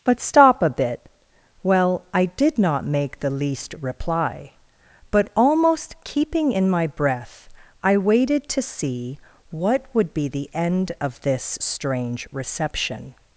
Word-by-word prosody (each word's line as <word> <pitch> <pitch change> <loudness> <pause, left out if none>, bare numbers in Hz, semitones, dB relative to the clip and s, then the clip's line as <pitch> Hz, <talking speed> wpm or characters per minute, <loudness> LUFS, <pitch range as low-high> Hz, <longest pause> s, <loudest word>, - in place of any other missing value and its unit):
But 245 -1 +3
stop 270 -3 +7
a - - +4
bit. - - -3 0.6
Well, 185 -1 +2
I 180 - +4
did 275 - 0
not 170 -10 +1
make 145 -2 -2
the 140 - -2
least 140 0 -4
reply, 165 +5 -4 0.6
but, 205 0 +3
almost 315 +7 +3
keeping 305 0 0
in 190 -4 +1
my 170 -3 +1
breath, 130 -6 -4 0.3
I 195 +1 +5
waited 255 +8 +2
to 270 - 0
see 130 - -6 0.3
what 205 +11 -1
would 215 -9 +1
be 150 -2 -2
the 140 +1 -7
end 170 +2 -1
of 140 -4 -5
this 135 -3 -2
strange 125 -3 -3
reception. 145 +3 -4
180 Hz, 140 wpm, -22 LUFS, -, 0.6 s, stop